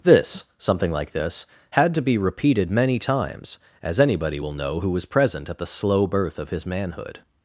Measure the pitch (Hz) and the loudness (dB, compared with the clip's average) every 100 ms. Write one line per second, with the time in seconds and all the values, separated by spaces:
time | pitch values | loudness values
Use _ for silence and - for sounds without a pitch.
0 | 175 127 - - - _ - 92 85 78 | 8 8 6 -8 -10 _ -2 0 0 -2
1 | 76 78 78 - - _ _ - 170 165 | -4 -4 -4 -6 -12 _ _ 2 2 0
2 | 127 113 95 - 143 117 87 107 131 123 | 0 0 0 0 0 2 0 0 2 0
3 | - 135 78 50 - - _ _ - 85 | -2 -2 -2 -8 -12 -14 _ _ -4 2
4 | 143 90 80 71 73 71 69 80 92 90 | 2 2 -2 -4 -6 -4 -4 -2 -2 -2
5 | - 139 139 76 73 82 104 - 101 101 | 0 0 0 -2 -10 -8 -8 -4 0 2
6 | 98 98 87 - 76 87 90 90 95 82 | 2 0 -2 -6 -8 -6 -6 -6 -6 -8
7 | - - _ _ | -14 -16 _ _